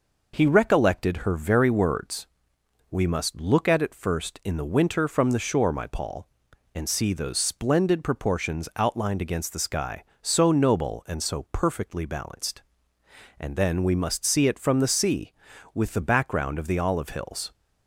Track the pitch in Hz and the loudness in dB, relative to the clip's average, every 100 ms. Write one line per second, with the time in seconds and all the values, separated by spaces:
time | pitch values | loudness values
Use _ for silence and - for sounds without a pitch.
0 | _ _ _ - 151 190 226 170 104 90 | _ _ _ 2 6 6 6 4 4 4
1 | 92 87 - 82 78 113 127 110 90 64 | 0 0 -2 -2 2 4 4 4 2 0
2 | - - - _ _ _ _ _ _ 95 | -6 -12 -14 _ _ _ _ _ _ 0
3 | 90 82 - - 82 151 - 160 156 - | 0 0 -4 -6 0 2 2 0 -2 -4
4 | 98 82 - - - 82 73 110 170 - | -4 -2 -4 -10 -6 -4 0 0 0 0
5 | 156 - 127 120 - 143 104 73 120 - | -2 0 2 0 0 0 2 0 -6 -8
6 | 58 - - _ _ _ _ 82 78 - | -8 -10 -16 _ _ _ _ -8 -4 -2
7 | 107 82 69 62 - - 117 156 185 170 | -2 -2 -4 -4 -4 -4 0 2 2 0
8 | 151 131 107 87 - 80 82 - 113 113 | -2 -2 -2 -2 -2 -4 -6 -2 -2 0
9 | 104 95 85 85 - 85 - 78 64 50 | -4 -2 -2 -4 -4 -8 -6 -4 -6 -10
10 | _ _ - - 170 151 135 98 71 57 | _ _ -2 2 4 4 4 2 0 -6
11 | - 80 - 78 - - 170 - - 87 | -8 -6 -4 -6 -6 -2 -2 -2 -8 -6
12 | 78 76 50 - - - _ _ _ _ | -6 -6 -8 -10 -10 -10 _ _ _ _
13 | _ - - _ 73 73 95 85 92 90 | _ -20 -20 _ -6 0 2 2 2 2
14 | 87 - - 151 135 - - 131 131 - | 0 -4 -2 2 2 2 0 2 2 0
15 | 196 92 52 _ - - - - 107 104 | 0 -2 -6 _ -20 -20 -10 -2 -2 -2
16 | 78 123 135 90 69 73 80 90 87 90 | 0 0 0 -4 -2 -4 -2 0 0 -2
17 | 73 - - - - _ _ _ | -4 -8 -10 -10 -12 _ _ _